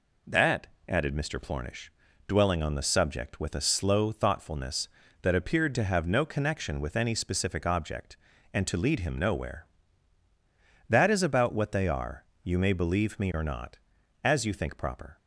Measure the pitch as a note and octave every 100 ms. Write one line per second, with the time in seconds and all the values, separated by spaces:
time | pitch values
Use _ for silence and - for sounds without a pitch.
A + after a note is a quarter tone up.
0 | _ _ - - D3 C3+ - _ - F2
1 | D2 D2 D2 C#2 - C#2+ B1 - - _
2 | _ _ - G2 G2+ E2 D#2 C#2+ - -
3 | D#2+ C2+ - - D2 - - - G2 G2+
4 | G#2+ A2 G#2+ F#2+ - D2+ C2 - - _
5 | - _ F#2 F2 - E3 D#3+ B2 G2 F2+
6 | E2+ A2 D#3 - C#3+ D#3+ - D2 D2 A#2
7 | A#2 G#2+ - F#2+ A2 - E2+ F2 D#2+ A#1
8 | - - _ _ _ G#2+ F#2 F2+ A2+ D3+
9 | F2 C2 G2 D2 B1+ - - _ _ _
10 | _ _ _ _ _ _ _ _ - A#2
11 | F#3 G#3 F3 C3 A#2+ G#2+ G#2 G2+ F#2 C#2
12 | A#1+ - _ _ - F2+ F#2+ F2+ F2 G2
13 | G#2+ - F#2+ D#2+ D#2+ B1 A#1+ - _ _
14 | _ _ B2 D3 A2 F#2+ D#2+ - C#2 B1
15 | - -